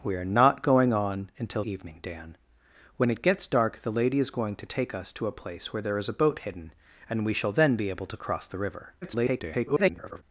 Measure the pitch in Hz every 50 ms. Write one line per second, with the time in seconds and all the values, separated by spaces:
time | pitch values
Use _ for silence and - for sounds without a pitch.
0 | - 107 95 90 90 92 101 117 123 139 - - - 147 131 127 127 123 113 104
1 | 104 101 98 98 98 92 _ - 120 104 - 113 101 104 98 92 95 87 78 80
2 | - 92 85 80 80 82 82 _ _ _ _ _ _ _ _ - - - _ -
3 | 131 120 117 - - 180 196 - - - - 123 113 110 - - - 120 107 117
4 | 120 131 131 139 135 - - 123 113 104 104 - - - - - 127 - - 95
5 | 87 - - - 117 104 - - - 95 87 - - - - 110 104 107 101 104
6 | 101 - - - 156 151 139 - - 104 90 87 82 82 - _ _ _ - -
7 | - - 113 113 104 110 104 - - 104 101 156 156 147 123 107 107 98 92 -
8 | 95 - - - - - 101 - - - - 92 101 95 - - - - _ _
9 | - - - 117 120 127 131 - - 82 78 - - - 135 151 202 190 - -
10 | - - - - - _